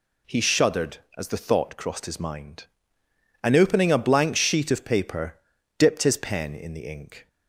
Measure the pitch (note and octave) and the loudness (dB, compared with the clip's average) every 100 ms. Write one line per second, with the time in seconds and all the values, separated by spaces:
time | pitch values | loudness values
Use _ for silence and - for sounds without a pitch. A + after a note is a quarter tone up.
0 | _ _ _ B2 - - B2 F2+ D#2+ - | _ _ _ -2 0 2 2 2 -6 -10
1 | _ - F#2+ G#2+ - G2+ C#2+ - - - | _ -12 -8 -8 0 0 0 -8 -8 -8
2 | - D#2 E2 D2+ C#2+ D#2 - _ _ _ | -12 -8 -8 -8 -14 -20 -20 _ _ _
3 | _ _ _ _ A#2 C#3 F#3+ G3 F3+ C#3 | _ _ _ _ 2 4 4 4 2 2
4 | A#2 C3+ D#3 - - D#3+ D3 C3 - A2 | 4 4 2 0 0 0 0 -2 0 -2
5 | F#2 F2 E2 - _ _ _ _ D#3 D#3 | 0 -6 -8 -10 _ _ _ _ 4 4
6 | C#3+ - - F2+ D2+ D2 E2 D#2+ A#1+ D2+ | 0 0 -4 -6 -6 -10 -12 -10 -12 -12
7 | C#2+ - _ _ | -16 -20 _ _